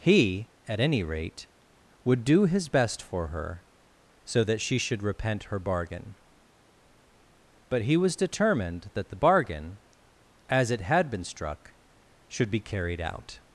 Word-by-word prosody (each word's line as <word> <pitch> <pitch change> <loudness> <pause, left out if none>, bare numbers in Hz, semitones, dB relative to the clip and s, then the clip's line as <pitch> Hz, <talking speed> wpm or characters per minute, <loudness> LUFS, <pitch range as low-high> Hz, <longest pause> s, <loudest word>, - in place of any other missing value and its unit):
He, 115 - +5 0.2
at 110 -1 -4
any 140 -4 +3
rate, 80 0 -7 0.6
would 125 -2 +2
do 170 +8 +7
his 185 -3 +1
best 125 -6 +2
for 85 -3 -5
her, 85 +3 -9 0.6
so 115 -2 +2
that 110 0 0
she 125 +3 +1
should 115 -3 -1
repent 105 +1 -3
her 100 - -5
bargain. 90 -3 -5 1.6
But 125 -3 +1
he 150 +8 +4
was 180 -1 +3
determined 140 - 0
that - - -6
the - - -13
bargain, 80 +6 +3 0.7
as 130 -2 +4
it 120 - -1
had 165 +1 +3
been 105 -7 -6
struck, 75 -3 -9 0.6
should - - -2
be 115 - +1
carried 85 -5 -5
out. 80 -1 -8
110 Hz, 145 wpm, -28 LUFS, 90-135 Hz, 1.6 s, do